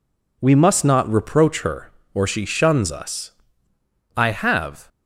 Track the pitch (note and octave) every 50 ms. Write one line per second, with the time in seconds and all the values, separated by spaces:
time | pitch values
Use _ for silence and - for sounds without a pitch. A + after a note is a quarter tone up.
0 | _ _ _ _ _ _ _ _ - C3 C#3 C#3 D#3+ F#3+ G3 - - C#3+ C3+ C3
1 | - A2 A2 G#2+ - - - D3+ D#3+ D3+ - - - E2 D2 C2 - - _ _
2 | _ _ _ G2 G2 F#2+ - A2 G2+ - - - D#3+ D#3+ D#3 C3+ G2+ E2 D2 C2
3 | - - - - - - _ _ _ _ _ _ _ _ _ _ _ _ _ _
4 | _ _ _ A#2 A#2 A#2 G#2 - - A#3+ G#3+ G#2+ D#2+ C#2+ D2 - - _ _ _
5 | _